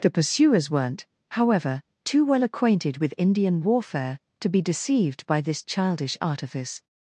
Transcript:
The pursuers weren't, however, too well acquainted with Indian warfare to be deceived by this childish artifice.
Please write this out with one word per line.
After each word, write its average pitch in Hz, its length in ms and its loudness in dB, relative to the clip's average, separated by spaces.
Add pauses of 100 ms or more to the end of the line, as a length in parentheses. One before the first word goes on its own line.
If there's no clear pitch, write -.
The 185 80 2
pursuers 170 600 2
weren't, 131 340 -2 (240)
however, 180 540 0 (200)
too 294 220 2
well 277 160 2
acquainted 208 560 0
with 147 220 0
Indian 185 420 2
warfare 156 560 -2 (220)
to 196 100 -2
be 185 100 2
deceived 180 680 0
by 151 140 2
this 151 200 -4
childish 175 580 -4
artifice. 139 600 -6 (240)